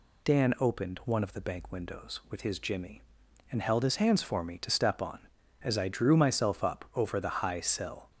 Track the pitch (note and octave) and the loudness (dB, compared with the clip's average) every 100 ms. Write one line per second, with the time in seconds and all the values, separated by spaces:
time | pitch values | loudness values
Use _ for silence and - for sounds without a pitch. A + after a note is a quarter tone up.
0 | _ _ - C#3+ C3 - B2+ - F#2 F#2 | _ _ 2 4 4 4 0 0 -6 -6
1 | - F#2+ G2 G#2+ - F2+ - F#2 F2 - | -2 0 0 -4 -6 -8 -8 -10 -8 -10
2 | - - - G#2 A2 F#2 - F#2+ F2+ G#2+ | -12 -14 -10 -6 -4 -4 -4 -4 -6 -14
3 | - - _ - - A#2+ - A2+ C3 - | -20 -20 _ -20 -6 -4 2 2 2 2
4 | A3 G3+ - G2 E2+ F2 - - A2+ - | 2 2 2 -4 -4 -8 -4 0 0 0
5 | F2+ - - _ _ _ C#3 G#2 F#2+ - | -6 -6 -18 _ _ _ -4 -2 -2 2
6 | B2 D#3+ C#3+ - G#2+ F#2+ F#2 C#2 - - | 6 6 6 4 0 0 -2 -2 -8 -4
7 | G#2+ G2+ F#2 - F#2+ F2+ - - F#2 - | -2 -2 -2 -2 -2 -2 -2 -4 -6 -10
8 | - _ | -18 _